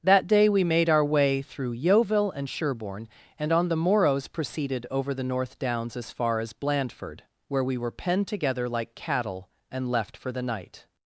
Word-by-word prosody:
That 190 Hz, 0 st, +7 dB
day 210 Hz, 0 st, +6 dB
we 200 Hz, -2 st, +4 dB
made 165 Hz, -1 st, +3 dB
our 155 Hz, -1 st, +6 dB
way 140 Hz, -2 st, +3 dB
through 130 Hz, -3 st, -6 dB
Yeovil 205 Hz, -, +3 dB
and 140 Hz, -3 st, -6 dB
Sherborne, 115 Hz, -9 st, -4 dB, 0.3 s
and 150 Hz, +1 st, -2 dB
on 170 Hz, +2 st, +3 dB
the 165 Hz, -, +1 dB
morrows 160 Hz, -6 st, +3 dB
proceeded 135 Hz, -4 st, -4 dB
over 135 Hz, +1 st, -1 dB
the 130 Hz, -1 st, -5 dB
North 130 Hz, 0 st, -3 dB
Downs 120 Hz, -3 st, -3 dB
as 120 Hz, -2 st, -7 dB
far 115 Hz, -2 st, 0 dB
as 115 Hz, 0 st, -6 dB
Blandford, 140 Hz, -2 st, -4 dB, 0.2 s
where 135 Hz, -1 st, 0 dB
we 130 Hz, 0 st, -1 dB
were 120 Hz, -1 st, -3 dB
penned 185 Hz, +7 st, -1 dB
together 135 Hz, -, -1 dB
like 115 Hz, -1 st, -4 dB
cattle 95 Hz, -6 st, -3 dB, 0.2 s
and 130 Hz, -1 st, -4 dB
left 115 Hz, -5 st, -2 dB
for 130 Hz, -, -6 dB
the 125 Hz, 0 st, -5 dB
night. 115 Hz, -7 st, -7 dB
135 Hz, 190 wpm, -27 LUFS, 120-165 Hz, 0.3 s, That